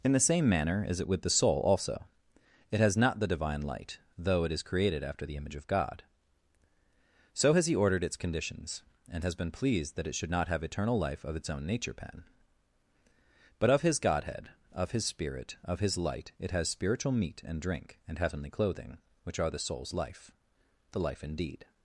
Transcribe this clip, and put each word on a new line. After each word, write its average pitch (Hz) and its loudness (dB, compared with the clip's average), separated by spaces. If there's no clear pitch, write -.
In 131 4
the 135 4
same 165 4
manner 87 2
is 90 0
it 90 -2
with 92 2
the 90 0
soul 82 4
also. - 2
It 107 0
has 107 6
not 117 4
the 107 2
divine 76 0
light, 67 -6
though 87 2
it 80 0
is 78 -2
created 90 2
after 71 -6
the 76 -6
image 73 -8
of 73 -12
God. 92 0
So 147 4
has 170 4
He 170 2
ordered 92 4
its 80 -4
conditions, - -6
and 85 -4
has 90 0
been 87 -4
pleased 98 -2
that 82 -4
it 76 -6
should - -6
not 87 0
have 82 0
eternal 104 -2
life 73 -2
of 78 -6
its 78 -6
own 71 -6
nature; 104 -4
pen - -14
but 110 4
of 143 4
His 165 2
Godhead, - -2
of 90 -2
His 113 -2
Spirit, 65 -6
of 90 -4
His 101 0
light, 73 -4
it 92 -6
has 85 0
spiritual 123 0
meat 107 0
and 82 -4
drink, 87 -4
and 80 -6
heavenly 73 -2
clothing, - -2
which - -6
are 82 2
the - -6
soul's 62 -6
life, 78 -6
the 107 -2
life 73 -2
indeed. 78 -4